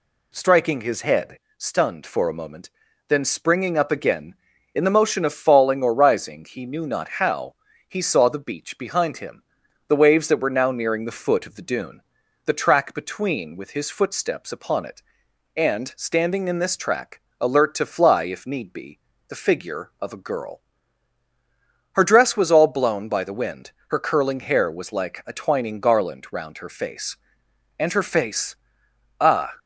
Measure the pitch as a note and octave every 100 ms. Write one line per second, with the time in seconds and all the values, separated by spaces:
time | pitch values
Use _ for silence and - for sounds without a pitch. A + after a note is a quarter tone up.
0 | _ _ _ - - F3 E3 C#3 A2 A2
1 | D3+ A2 - - _ _ - - C#3+ E2
2 | - A2+ E2+ D#2+ D#2 D#2 - _ _ _
3 | _ C#3+ C3+ - - F3+ F#3+ D#3+ D3 C#3
4 | B2+ E2+ D2+ - _ _ _ - F#3 G#3
5 | G#3+ G3+ D#3 - - C#3+ C3+ C3+ B2+ A#2
6 | C#3+ G#2 - D2+ D#2+ C3 B2+ D3+ D#3 G2
7 | - - F#3 D2 C2 _ _ _ _ -
8 | F3 D3 B2 C#3+ C#3 F2 - - A#2+ F3
9 | E3 B2+ F2 A1+ _ _ _ _ _ C#3+
10 | D3+ D#3+ D3+ C#3 C3 C3 C3 B2+ A2+ A2
11 | A2+ - - G#2 F2 G2 F2 A#2+ D#2 A1
12 | _ _ _ _ - D3+ - C#3+ - -
13 | - - G#3 C3 D#2+ F2 F#2+ D3 D3 -
14 | G3 - - D#2 - A#2+ - C#3 D#2+ -
15 | _ _ _ _ _ - D#3 G#2+ C3 -
16 | - E3+ E3+ G3 F#3 F3 F3+ - - D2
17 | - - _ _ B2 C#3 C#3 - C#3+ -
18 | E3 F#2 F2 F#2 B2+ C#3 F#2+ E2 C2+ -
19 | _ _ _ C#3 - D#3+ F2 D2+ F#2 _
20 | G2+ G2+ - F#2 G#1+ G1+ _ _ _ _
21 | _ _ _ _ _ _ _ _ _ -
22 | F#3 A3 B3 - E3 D#3+ D#3 C#3 B2 G#2
23 | G#2+ G#2 F#2 G2+ A2 C#2 - _ _ D3+
24 | - D#3 C3+ C3+ C3 C3+ F2 E2 F#2 G2+
25 | F2+ - - - - C#3 A#2 G#2+ A#2+ A2
26 | F2 C2+ - F2+ D#2+ D#2 F2 - E2 A#1+
27 | - - _ _ _ _ _ - E3 G#3
28 | F3+ E3+ A#2 - - - _ _ _ _
29 | _ _ D#3 G#2 C2+ -